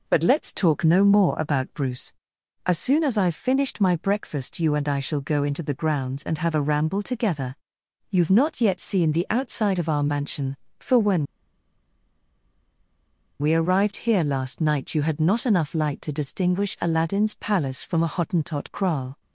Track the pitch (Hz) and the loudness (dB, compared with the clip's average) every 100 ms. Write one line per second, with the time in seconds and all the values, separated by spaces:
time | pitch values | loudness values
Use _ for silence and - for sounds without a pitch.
0 | _ 170 170 294 - - 175 147 160 180 | _ 0 2 2 0 0 2 4 4 4
1 | 202 208 175 - 151 139 131 - 135 127 | 4 4 2 0 0 0 -2 -4 -4 -4
2 | - _ _ _ _ _ - 175 - 294 | -10 _ _ _ _ _ -2 -2 0 0
3 | 311 214 180 - - 269 277 - 190 175 | 2 0 0 -2 -2 0 -2 0 0 0
4 | 196 156 - 143 - - 160 147 143 143 | 0 -2 -4 -6 -6 -2 0 0 0 -2
5 | 139 147 139 147 143 143 147 139 160 147 | -2 -4 -2 -2 0 -2 -4 -2 -2 -2
6 | 127 139 175 160 165 156 143 151 156 196 | -2 -6 -4 -2 0 0 0 0 0 -2
7 | - 240 214 147 127 - _ _ _ _ | -4 -2 -2 -2 -6 -8 _ _ _ _
8 | _ 185 165 196 294 - 220 - - 190 | _ 0 4 4 4 2 0 0 -2 0
9 | 160 151 - 226 262 - 208 185 160 147 | 2 0 0 -2 -2 -2 0 0 0 0
10 | 143 147 143 - 135 135 - _ - 254 | 0 -2 -4 -4 -6 -6 -16 _ 0 2
11 | 208 180 139 _ _ _ _ _ _ _ | 4 0 -2 _ _ _ _ _ _ _
12 | _ _ _ _ _ _ _ _ _ _ | _ _ _ _ _ _ _ _ _ _
13 | _ _ _ _ 147 165 165 185 202 - | _ _ _ _ 0 2 2 2 0 -2
14 | 233 208 147 135 131 - 151 147 - 151 | 0 2 2 0 -4 0 0 0 0 -2
15 | 151 147 156 226 254 190 151 160 151 - | -2 0 2 2 2 0 0 -2 -2 -2
16 | - 143 143 - 180 180 202 - 170 160 | -6 -4 -4 -2 0 0 -2 -2 -2 0
17 | 165 196 214 - - 202 135 131 - 165 | 0 0 -2 -2 -2 0 0 -4 -2 0
18 | 165 - 165 175 - 147 - - 190 147 | 0 -2 0 0 0 -6 -6 -4 -2 0
19 | 127 139 _ | -4 -10 _